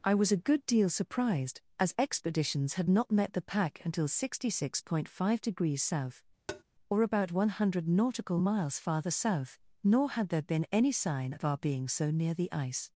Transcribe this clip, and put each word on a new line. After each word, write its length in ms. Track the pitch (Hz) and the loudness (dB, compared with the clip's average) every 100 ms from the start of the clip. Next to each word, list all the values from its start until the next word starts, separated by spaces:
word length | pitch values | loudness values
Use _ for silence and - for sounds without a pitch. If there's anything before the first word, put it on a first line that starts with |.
I 120 | 196 | 2
was 160 | 202 208 | 4 4
a 200 | 196 - | 2 2
good 140 | 294 | 0
deal 240 | - 226 190 | 4 4 4
surprised, 720 | - 185 - 247 156 131 - _ - | 0 -4 -2 0 0 -2 -8 _ -2
as 160 | 185 | -2
expeditions 760 | - 277 - 170 160 147 147 139 | 0 -2 -2 -2 -2 0 0 -2
had 160 | - 175 | 0 2
not 220 | 190 240 | 2 4
met 240 | 208 202 | 2 2
the 100 | 180 | -4
pack 380 | - 208 165 - | -2 -2 -2 -2
until 240 | 170 165 151 | -6 -2 -2
sixty 460 | - 262 - 247 | -2 -4 -4 -4
six 280 | - 143 - | -2 -4 -6
point 280 | - 160 156 | -2 -2 -2
five 340 | - 190 226 | -4 0 0
degrees 400 | - 185 165 139 | -2 0 0 0
south., 400 | - 156 131 - _ _ - - _ _ _ | -2 -2 -4 -8 _ _ -14 -14 _ _ _
or 120 | 202 | 0
about 300 | 226 208 185 | 2 2 0
one 200 | 175 214 | 0 0
hundred 360 | 190 202 180 165 | 2 0 2 2
nautical 540 | 180 247 - - 175 | 2 2 -2 -2 0
miles 420 | 185 214 147 - | 2 0 -2 -4
farther 320 | - 156 175 | -2 -2 -2
south, 460 | - 233 165 131 - - _ | -2 0 -2 -4 -12 -20 _
nor 280 | 202 240 285 | 2 4 2
had 180 | 233 190 | -2 -2
there 160 | 160 147 | -2 0
been 200 | 160 160 | -2 0
any 200 | 214 269 | 2 2
sign 420 | 254 175 139 131 | 0 -2 -2 -4
of 100 | 131 | -2
our 140 | 151 143 | -2 -2
being 320 | 151 135 131 | -2 -2 -4
so 200 | - 151 | -2 0
near 240 | 160 165 | 0 -2
the 160 | 165 175 | -2 -4
ice. 340 | 160 131 127 - | -4 -4 -6 -10